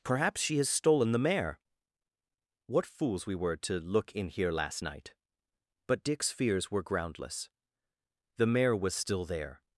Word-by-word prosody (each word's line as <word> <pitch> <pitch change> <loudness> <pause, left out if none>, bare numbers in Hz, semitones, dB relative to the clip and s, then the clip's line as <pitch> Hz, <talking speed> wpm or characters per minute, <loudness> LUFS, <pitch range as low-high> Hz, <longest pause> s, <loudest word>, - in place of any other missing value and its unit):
"Perhaps 130 0 +1
she 155 - +2
has 140 -2 +3
stolen 145 -8 +5
the 120 - +3
mare! 170 +9 +1 1.1
What - - +2
fools 90 - -3
we 100 - -4
were 85 -2 -2
to 90 +4 -2
look 95 +6 -1
in 100 -4 -4
here 90 +2 -1
last 80 - -3
night." - - -9 0.7
But 130 - +1
Dick's 150 0 +1
fears 100 -8 0
were 100 -2 -1
groundless. 85 -5 -5 0.9
The 115 - +4
mare 125 0 +4
was 95 -3 -1
still 95 -3 -1
there. - - -7
105 Hz, 160 wpm, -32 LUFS, 90-130 Hz, 1.1 s, stolen